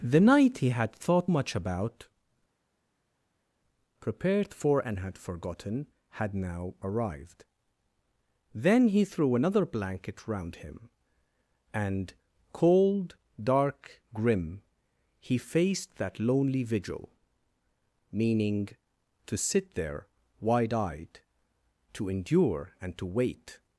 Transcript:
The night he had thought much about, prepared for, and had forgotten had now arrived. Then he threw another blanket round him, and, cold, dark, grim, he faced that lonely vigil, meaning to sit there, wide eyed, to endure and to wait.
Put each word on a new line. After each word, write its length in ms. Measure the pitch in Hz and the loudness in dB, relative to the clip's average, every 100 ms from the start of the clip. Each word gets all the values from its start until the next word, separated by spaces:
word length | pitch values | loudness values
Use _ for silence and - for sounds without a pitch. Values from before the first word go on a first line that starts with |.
The 160 | 120 147 | 4 6
night 400 | 208 285 269 - | 8 8 6 4
he 100 | 127 | 0
had 260 | 120 113 | 2 -2
thought 360 | - - 175 180 | -2 2 2 4
much 260 | 156 127 | 0 0
about, 540 | 107 87 90 113 _ - _ _ _ _ _ _ _ _ _ _ _ _ _ _ _ _ _ _ _ | -4 -4 -4 -4 _ -20 _ _ _ _ _ _ _ _ _ _ _ _ _ _ _ _ _ _ _
prepared 520 | - - 180 202 202 | -8 -2 0 0 -2
for, 340 | - 147 139 120 | -2 2 2 0
and 120 | 101 | -6
had 180 | 92 - | -6 -10
forgotten 720 | - 85 92 85 101 120 151 _ _ | -12 -8 -8 -8 -6 -6 -8 _ _
had 260 | - 107 | -6 -4
now 400 | 98 90 87 90 - | -4 -4 -6 -8 -8
arrived. 640 | 98 110 113 73 78 _ - _ _ _ _ _ _ _ _ _ _ | -6 -4 -4 -8 -16 _ -20 _ _ _ _ _ _ _ _ _ _
Then 360 | 107 147 240 240 | -2 4 6 6
he 140 | 202 | 4
threw 300 | 196 - 143 | 0 2 2
another 320 | 123 165 208 | 4 2 2
blanket 640 | 175 113 95 92 - - - | 0 -4 -6 -6 -10 -12 -6
round 300 | 101 85 - | -6 -6 -12
him, 340 | 78 - 113 _ _ _ _ _ _ _ _ | -16 -16 -20 _ _ _ _ _ _ _ _
and, 400 | 110 101 98 92 - _ _ _ | -6 -4 -4 -6 -14 _ _ _
cold, 640 | - 170 185 196 202 180 - _ - | 2 4 6 4 0 -4 -12 _ -6
dark, 600 | 110 135 139 - - - _ | 0 2 2 -4 -20 -20 _
grim, 480 | 104 117 104 80 95 _ _ _ _ _ _ | 0 2 2 -2 -10 _ _ _ _ _ _
he 200 | - 123 | -2 -2
faced 560 | - 160 185 185 - | 0 0 0 -2 -8
that 240 | - 95 - | -8 -8 -2
lonely 440 | 113 135 139 131 | 0 2 0 -2
vigil, 480 | 117 110 90 80 - _ _ _ _ _ _ _ _ _ _ | -2 -4 -4 -10 -12 _ _ _ _ _ _ _ _ _ _
meaning 580 | 101 113 110 104 101 101 - _ _ _ _ | -2 2 2 2 0 -4 -10 _ _ _ _
to 140 | - 101 | -8 -4
sit 340 | - 202 190 | 0 -2 -2
there, 340 | - 78 73 - _ _ _ | -8 -6 -8 -14 _ _ _
wide 340 | 107 120 113 | 0 0 0
eyed, 480 | 117 95 76 85 - _ _ _ _ _ _ _ | -2 -4 -6 -16 -20 _ _ _ _ _ _ _
to 180 | - 98 | -8 -4
endure 640 | 95 92 175 147 76 - _ | -4 0 2 2 -2 -8 _
and 160 | 92 - | -12 -8
to 80 | 90 | -6
wait. 520 | 101 123 - - - _ | -2 -2 -4 -20 -20 _